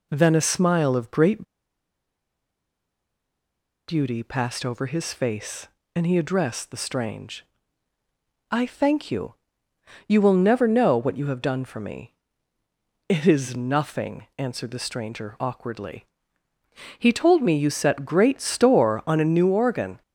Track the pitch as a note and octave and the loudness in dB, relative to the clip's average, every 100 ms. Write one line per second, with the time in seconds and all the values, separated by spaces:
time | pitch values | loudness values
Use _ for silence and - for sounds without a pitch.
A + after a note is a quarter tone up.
0 | _ C#3+ E3 D#3+ - - F3+ F3 D3 B2+ | _ 2 4 4 0 0 2 2 2 0
1 | A#2 - E3 G#3+ - _ _ _ _ _ | -2 2 2 2 -10 _ _ _ _ _
2 | _ _ _ _ _ _ _ _ _ _ | _ _ _ _ _ _ _ _ _ _
3 | _ _ _ _ _ _ _ _ - E3 | _ _ _ _ _ _ _ _ -6 -2
4 | C3 A#2 A#2 C3+ A#2+ - B2+ A#2+ C3+ E3 | -2 -4 -6 -4 -4 -4 -8 -6 -6 -6
5 | - - B2 G#2 - - - _ _ E3+ | -8 -4 -4 -4 -10 -16 -18 _ _ -4
6 | E3+ F3+ D3+ F#3+ C#3 - - C3 - C3 | 0 0 0 -2 -2 -6 -12 -12 -6 -4
7 | A2+ G#2 G#2 - _ _ _ _ _ _ | -6 -8 -14 -16 _ _ _ _ _ _
8 | _ _ _ _ _ A#3 B3 - C#4+ D4 | _ _ _ _ _ -4 -4 0 0 0
9 | - G#2+ - _ _ _ _ _ _ - | -2 -6 -6 _ _ _ _ _ _ -20
10 | - G#3+ G3+ F#3 F#3+ B3 A#3 A3+ A3 A#2+ | 2 4 6 4 4 4 2 4 4 2
11 | B2+ A#2+ C#3+ B2+ C#3 C3 B2+ A2+ G2 C2+ | 0 -4 -6 -4 -4 -4 -6 -10 -10 -12
12 | - _ _ _ _ _ _ _ _ _ | -16 _ _ _ _ _ _ _ _ _
13 | _ F3 E3+ D3+ B2+ B2 B2 C#3+ D3 - | _ 2 4 2 0 -8 -2 -2 -2 -8
14 | G#2 G#2 G#2+ - C3+ - A#2 A#2+ - B2+ | -8 -10 -16 -10 -8 -8 -10 -8 -8 -8
15 | A2 A2+ G#2+ A2 B2+ - B2 A2 F#2 - | -10 -10 -14 -6 -8 -6 -10 -8 -10 -12
16 | _ _ _ _ _ _ _ - - - | _ _ _ _ _ _ _ -20 -20 0
17 | A#3+ A#3 E4 F4+ A#3 D3+ D3 - D3+ - | 0 4 4 4 4 2 0 0 0 0
18 | C#3 E3 A#3+ - - - A#3+ A3 A2+ G#2+ | -2 2 2 2 -6 2 4 6 4 0
19 | - D#3 D#3 E3 F#3 G3 B3 E3+ F#2+ F#2+ | -2 0 2 4 2 2 0 -2 -8 -10
20 | _ | _